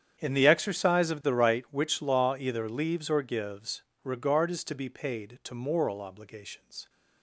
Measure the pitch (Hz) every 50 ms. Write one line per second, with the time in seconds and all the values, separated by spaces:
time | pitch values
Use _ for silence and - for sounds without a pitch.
0 | _ _ _ _ 160 139 135 139 131 143 170 - - 208 180 - - 180 175 175
1 | 175 160 160 147 - 147 127 120 120 113 113 123 127 _ 143 139 160 156 - -
2 | 147 139 131 127 127 127 135 135 139 127 117 117 113 110 113 135 156 160 170 165
3 | 151 151 156 151 135 120 123 110 104 104 101 101 110 - - - _ _ _ _
4 | _ 135 127 123 127 143 143 156 165 170 175 160 - - 151 131 139 127 _ -
5 | - 139 123 110 104 101 120 - _ - 127 120 123 139 165 170 151 117 101 101
6 | 101 95 95 104 107 101 110 107 101 - - - _ _ - - - _ _ _
7 | _ _ _ _